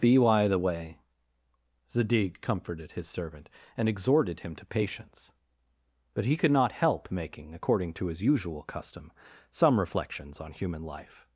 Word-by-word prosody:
be 120 +2 +8
BY 110 -4 +6
the 95 -2 +3
way 85 -3 -3 0.9
Zadig 110 - +1
comforted 80 -3 -4
his - - -7
servant, 80 -4 -8 0.3
and 115 - +1
exhorted 110 - +2
him 85 -1 -9
to - - -15
patience; - - -4 0.8
but - - -2
he 145 +5 +3
could 160 -3 +4
not 130 -5 +5
help - - 0
making, 80 -3 -7
according 85 0 0
to 90 - -3
his 85 +3 -6
usual 90 - +1
custom, - - -11 0.4
some - - +5
reflections 70 +1 -4
on 80 0 -11
human 85 -4 -5
life. 80 - -13
90 Hz, 155 wpm, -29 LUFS, 80-115 Hz, 0.9 s, be